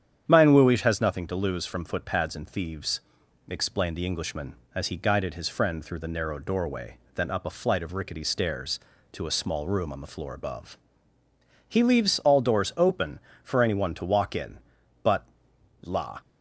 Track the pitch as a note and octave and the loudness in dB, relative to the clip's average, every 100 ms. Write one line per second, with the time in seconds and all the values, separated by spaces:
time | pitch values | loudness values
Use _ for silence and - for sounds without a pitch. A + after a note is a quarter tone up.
0 | _ _ - D#3+ D3+ C#3 C3 A#2+ A#2+ G2+ | _ _ 4 8 10 8 8 6 2 2
1 | G#2 F2+ F2+ F#2 G2 F2+ - F#2 F2 F2+ | 0 0 -6 -2 -2 -2 -4 -8 -4 -6
2 | - F#2 D#2+ D2+ D#2 G#2 E2+ D#2 - - | -2 -2 -2 -6 -8 -6 -6 -6 -8 -8
3 | _ _ _ _ - F2+ - - F2+ E2 | _ _ _ _ -12 -8 -4 -2 -2 -2
4 | F2+ E2+ D#2 D#2+ C#2 - _ F#2+ - F2+ | -2 -4 -6 -8 -10 -14 _ -6 -6 -2
5 | G#2+ G2+ F#2 D#2+ E2 - G2+ E2 - E2 | 0 2 0 -6 -10 -2 -2 -2 -8 -8
6 | E2 E2 D#2+ D2 - F#2+ E2 C2 A#1 - | -6 -4 -4 -6 -4 -4 -4 -6 -12 -18
7 | _ - E2+ F#2 - - A#2+ F#2+ D#2+ F#2 | _ -6 -4 -4 -6 -6 -2 0 -2 -6
8 | F#2 D#2+ D2+ - F2 C2 C2 - _ _ | -6 -6 -6 -2 -2 -4 -8 -10 _ _
9 | _ - D#2+ - F#2+ D2+ D2+ G2 D#2+ C#2 | _ -8 -6 -4 -4 -4 -2 -2 -2 -8
10 | C#2+ - C#2+ C2 D2 A#1+ - - _ _ | -12 -10 -10 -8 -8 -10 -14 -20 _ _
11 | _ _ _ _ _ _ _ A3+ A#3+ B3 | _ _ _ _ _ _ _ 2 4 4
12 | G3+ - D3 C#3+ B2 G#2+ F#2+ - F#3 - | 2 2 4 4 4 2 0 2 2 2
13 | D#2 C#2 _ - - C3 A#2 G2+ F#2 E2 | -6 -6 _ -20 -2 2 2 2 -2 -2
14 | F2+ G2+ F#2+ F2+ B1 - _ _ _ _ | 0 2 2 -6 -8 -14 _ _ _ _
15 | A2+ G2 - _ _ _ _ _ - F2+ | 0 0 -2 _ _ _ _ _ -6 -6
16 | C2 G#1 _ _ | -6 -14 _ _